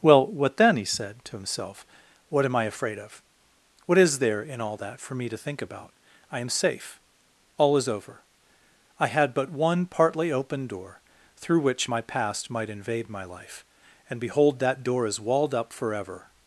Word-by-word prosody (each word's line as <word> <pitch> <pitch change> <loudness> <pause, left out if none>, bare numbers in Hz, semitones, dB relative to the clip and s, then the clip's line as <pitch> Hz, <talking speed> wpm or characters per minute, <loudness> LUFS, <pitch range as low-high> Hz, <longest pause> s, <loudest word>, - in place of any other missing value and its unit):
"Well, 145 -6 +9
what 140 -2 -1
then?" 225 +1 +8
he 100 - -4
said 105 +6 -3
to 115 - -11
himself; 95 -2 -7 0.4
"what 140 -1 +3
am 130 -2 0
I 120 - +3
afraid 105 - -4
of? - - -15 0.6
What 180 +1 +6
is 170 -7 +7
there 110 -6 +1
in 130 +2 -11
all 105 -2 -5
that 100 0 -11
for 135 - -11
me 125 -2 -5
to 110 - -7
think 145 +5 -8
about? - - -12 0.4
I - - -5
am 120 +1 -6
safe; - - -1 0.6
all 145 -1 +6
is 135 - +3
over. 100 -3 -6 0.8
I - - +2
had 145 -4 +2
but 140 +3 -2
one 165 +4 +1
partly 160 -1 +2
open 135 0 -3
door 95 -3 -13 0.3
through 170 0 +2
which 130 -3 0
my 115 -1 -1
past 105 +1 -4
might 110 -2 -4
invade 115 +2 -6
my 100 -2 -9
life, 90 0 -15 0.4
and 120 - -8
behold 145 +2 +3
that 130 0 0
door 125 -2 0
is 105 +1 -2
walled 135 +5 +1
up 115 0 -3
forever! 105 -6 -6
125 Hz, 190 wpm, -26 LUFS, 110-145 Hz, 0.8 s, Well